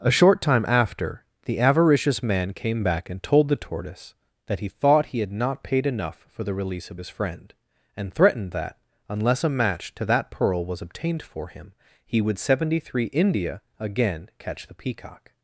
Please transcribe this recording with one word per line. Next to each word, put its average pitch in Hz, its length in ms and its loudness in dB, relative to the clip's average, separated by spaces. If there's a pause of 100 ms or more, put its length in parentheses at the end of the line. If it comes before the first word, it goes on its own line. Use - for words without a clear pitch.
A - 60 4
short 185 320 6
time 123 260 2
after, 113 580 0 (200)
the 104 140 -2
avaricious 143 640 4
man 92 300 0
came 113 300 -4
back 85 240 0
and 95 140 -8
told 147 280 4
the 143 60 2
tortoise - 600 -10 (320)
that 98 120 -2
he 101 80 -6
thought 147 460 2
he 123 60 -2
had 98 120 -4
not 123 300 -4
paid 131 240 0
enough 104 420 -4
for - 160 -10
the 95 120 -2
release 95 340 -6
of 90 80 -12
his 90 140 -12
friend, - 420 -8 (460)
and 98 160 -8
threatened 107 380 2
that, 82 260 -6 (320)
unless 110 340 0
a 156 60 0
match 117 460 -2
to 110 100 -4
that 117 260 0
pearl 90 320 0
was 87 160 -6
obtained 165 420 -6
for - 260 -10
him, - 260 -18 (320)
he 113 160 0
would 104 160 0
seventy 156 400 0
three 120 300 -4
INDIA 107 520 0 (180)
again 104 600 -2
catch - 300 -10
the - 60 -20
peacock. - 580 -10 (120)